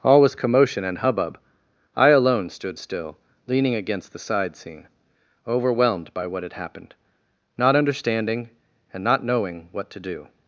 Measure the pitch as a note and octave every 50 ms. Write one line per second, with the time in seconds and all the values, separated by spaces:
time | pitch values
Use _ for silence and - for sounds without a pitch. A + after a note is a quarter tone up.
0 | - B2 C#3 D3 C#3+ C3+ - - - A#2+ A#2+ C3+ C#3+ - - G#2 F#2+ F#2 F#2 -
1 | A2+ C3 A2+ G2 F2 D#2+ - - _ _ _ _ _ _ _ _ _ _ _ A#2+
2 | B2+ D3 D3+ C3+ B2 B2+ B2+ A2 F#2 F2 - - - F#2+ E2+ - - - G2 F2
3 | E2 D#2 D#2 _ _ _ _ _ _ - B2+ C3+ C3+ C3 A#2+ A2 F#2+ G2 G#2 F#2+
4 | - - - - - - A2 G2+ F#2+ F2+ D#2 - - E2+ D#2+ D2+ D#2+ _ _ _
5 | _ _ _ _ _ _ _ _ _ A2+ A#2 B2+ A#2+ B2+ A#2+ A#2 B2 A#2+ G2+ F2
6 | D#2+ - _ F2+ F2+ F2+ F2+ F#2 F2+ E2+ - - F2+ E2 _ F2 E2+ E2 - _
7 | _ _ _ _ _ _ _ _ _ _ _ - B2 C3 C3+ D3 D3 C#3+ C#3 -
8 | - A#2+ A2+ A2+ A2 A2 A2+ A#2+ A#2 A#2 _ _ _ _ _ _ _ _ - F#2+
9 | F#2+ A2+ B2+ - - A#2+ B2 A#2+ G#2 F2+ E2+ E2 E2 E2+ F2+ G2+ G2 _ - F#2+
10 | F2+ F#2 F2 D2+ D2 - _ _ _